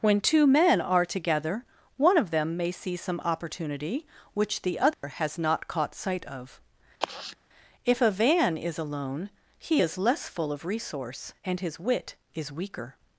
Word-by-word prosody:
When 210 -1 +5
two 300 +7 +6
men 320 +6 +7
are 180 -1 +3
together, 175 - -1 0.3
one 340 +7 +6
of 215 - +2
them 160 +1 0
may 175 0 -1
see 180 0 -5
some 175 0 -4
opportunity 165 - -3 0.3
which 210 0 -1
the 180 -2 -1
other 270 - +2
has 155 +3 -4
not 160 0 +1
caught 155 -3 -2
sight 185 -2 -3
of; 130 -1 -12 1.3
if 245 +1 +4
a 225 - +7
van 225 - +4
is 170 -2 -4
alone 145 +3 -5 0.3
he 320 -3 +2
is 165 0 +2
less 240 - +1
full 160 -4 -4
of 145 +1 -6
resource, 145 - -6
and 180 -2 -2
his 170 -4 -5
wit 245 +9 -2 0.2
is 155 -2 -5
weaker." 150 -5 -8
175 Hz, 165 wpm, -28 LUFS, 155-215 Hz, 1.3 s, men